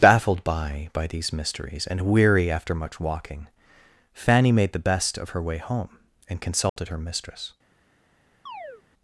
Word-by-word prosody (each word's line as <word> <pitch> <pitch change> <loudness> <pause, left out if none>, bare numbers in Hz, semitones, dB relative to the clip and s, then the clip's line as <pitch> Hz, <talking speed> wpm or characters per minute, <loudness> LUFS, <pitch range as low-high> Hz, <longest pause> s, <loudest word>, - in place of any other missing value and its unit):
Baffled 105 -6 +8
by 80 -2 -4
by 80 +1 -3
these 80 +2 -4
mysteries, 80 0 -5
and 90 0 -4
weary 100 -2 +5
after 85 +2 -3
much 80 -2 -8
walking, 80 -2 -7 0.7
Fanny 120 +1 +5
made 100 -5 +3
the - - -3
best 95 0 +1
of - - -9
her 90 - -5
way 80 -1 -5
home, 110 +2 -5 0.4
and 90 - -8
consulted 90 0 -1
her 85 -3 -8
mistress. 85 +3 -7
85 Hz, 145 wpm, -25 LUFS, 80-95 Hz, 0.7 s, Baffled